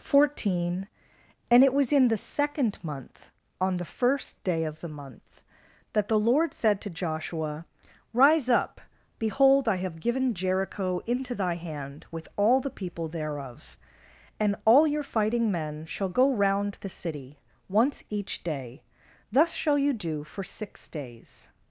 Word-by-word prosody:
Fourteen, 195 -11 +2 0.6
And 245 +2 +9
it 270 0 +4
was 280 0 +2
in 270 -3 +6
the 225 -2 +1
second 290 -2 -1
month, 145 -6 -9 0.3
on 185 -1 +1
the 175 - -4
first 255 +8 -1
day 165 -3 0
of 155 -1 -5
the 170 - -6
month, 140 -4 -13 0.5
that 210 -1 +1
the 220 0 +3
Lord 260 +10 +2
said 210 -3 +2
to 205 - -5
Joshua, 160 -2 -4 0.5
rise 275 +2 +5
up, 240 - +1 0.4
behold 270 +4 +4
I 205 - +2
have 180 -3 -5
given 255 +3 +1
Jericho 185 0 -1
into 245 +1 -2
thy 185 -4 0
hand 150 -4 -8
with 165 -1 -7
all 225 +6 +4
the 270 +1 -4
people 170 -5 -6
thereof; 150 -6 -7 0.6
and 210 -1 +2
all 270 +8 +7
your 300 0 -1
fighting 230 -3 +1
men 155 -3 -4
shall 190 +4 -3
go 260 +8 +3
round 200 -2 +1
the 195 - -5
city, 150 -6 -7 0.3
once 230 +8 +2
each 205 -1 -4
day, 135 -5 -5 0.5
thus 310 +8 +4
shall 295 -2 +1
you 285 0 +2
do 160 - -4
for 195 +6 -7
six 210 +2 -8
days. 125 -7 -10
200 Hz, 155 wpm, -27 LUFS, 165-250 Hz, 0.6 s, And